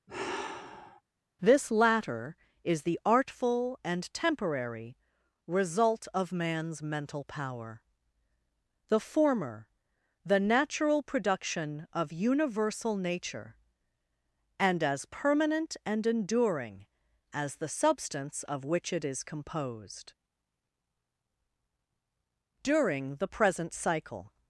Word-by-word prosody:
This 275 -2 +7
latter 215 - +3 0.3
is 165 -3 0
the 170 +2 -1
artful 245 +1 +3
and 175 +1 -4
temporary 135 - -2 0.5
result 195 +6 +2
of 185 -1 -1
man's 165 -3 -3
mental 150 -1 -6
power; 120 -6 -9 1.1
the 220 0 +4
former, 210 - +1 0.5
the 200 0 +4
natural 290 +8 +3
production 175 - -2
of 170 -1 -2
universal 220 - +1
Nature, 175 - -5 1.0
and 185 -2 +3
as 140 -3 0
permanent 310 +2 +1
and 215 +2 -1
enduring 200 - +1 0.5
as 145 -1 -4
the 160 - -6
substance 150 - 0
of 145 -1 -6
which 170 +7 -1
it 170 -3 -2
is 135 -3 -3
composed, 140 - -8 2.5
DURING 145 - +1
THE 195 +7 -2
PRESENT 175 -6 +2
CYCLE. 155 - -3
175 Hz, 90 wpm, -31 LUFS, 145-230 Hz, 2.5 s, This